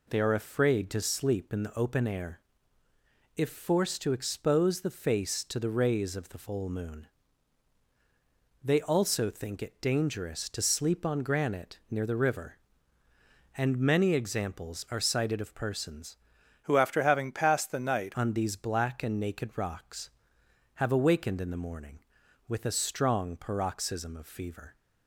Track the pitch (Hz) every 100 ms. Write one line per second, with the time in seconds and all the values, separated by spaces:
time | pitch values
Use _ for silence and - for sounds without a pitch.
0 | _ 110 107 107 - - 143 120 95 110
1 | - - 135 107 - 104 104 117 123 131
2 | 117 95 87 85 _ _ _ _ _ _
3 | _ _ _ - 156 - - 175 185 -
4 | 147 127 - - 156 151 180 180 180 -
5 | 151 107 92 - - 123 113 113 123 110
6 | 98 95 85 - - 101 95 92 85 78
7 | 76 _ _ _ _ _ _ _ _ _
8 | _ _ _ _ _ _ 127 147 151 170
9 | 196 - 107 - 104 101 - _ 127 135
10 | 156 104 87 80 - - - - 147 175
11 | 165 147 127 143 143 92 - - _ 110
12 | 110 117 131 101 82 - _ _ _ _
13 | _ _ _ _ _ - 131 127 135 165
14 | 190 151 110 117 101 - 82 85 - 117
15 | - 123 113 107 104 - 110 101 - 78
16 | 80 - _ _ _ _ - 139 131 160
17 | 143 139 135 - 156 151 - 135 127 123
18 | 98 - 117 110 110 101 113 110 120 123
19 | 120 107 104 101 113 - 92 78 _ -
20 | - _ _ _ _ _ _ - 127 131
21 | 143 170 120 92 90 87 85 82 73 71
22 | _ _ _ _ - 117 120 - - -
23 | 135 110 90 85 - 101 95 - - 92
24 | 82 82 78 - 90 85 78 _ _ _